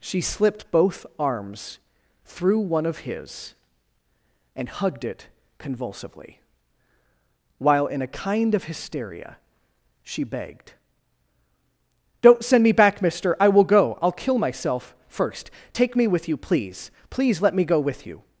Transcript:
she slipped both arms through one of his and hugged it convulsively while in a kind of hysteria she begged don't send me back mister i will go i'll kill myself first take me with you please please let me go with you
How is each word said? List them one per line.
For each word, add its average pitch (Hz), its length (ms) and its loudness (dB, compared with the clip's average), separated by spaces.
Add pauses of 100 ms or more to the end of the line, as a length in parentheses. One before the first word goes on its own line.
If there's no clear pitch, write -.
she - 160 -4
slipped 208 520 -2
both 175 340 2 (140)
arms 107 580 -6 (480)
through 190 340 0
one 165 280 -2
of 165 120 -4
his - 540 -10 (1000)
and 127 120 -8
hugged 143 380 -4
it - 220 -8 (320)
convulsively 117 800 -10 (1200)
while 143 260 4
in 139 160 -4
a 127 60 -4
kind 214 480 -2
of 190 80 -2
hysteria 113 720 -10 (680)
she - 200 -8
begged 101 500 -10 (1500)
don't 240 200 8
send 240 200 4
me 226 80 6
back 202 300 4
mister 175 380 0
i 202 80 4
will 202 160 6
go 156 380 2
i'll 180 100 2
kill 262 280 -2
myself 131 560 -4 (120)
first - 440 -6 (200)
take 247 240 0
me 240 120 4
with 180 200 0
you 160 80 -2
please 113 540 -4 (220)
please 247 280 0
let 190 140 2
me 185 100 2
go 160 160 2
with 139 280 -4
you 82 160 -14 (160)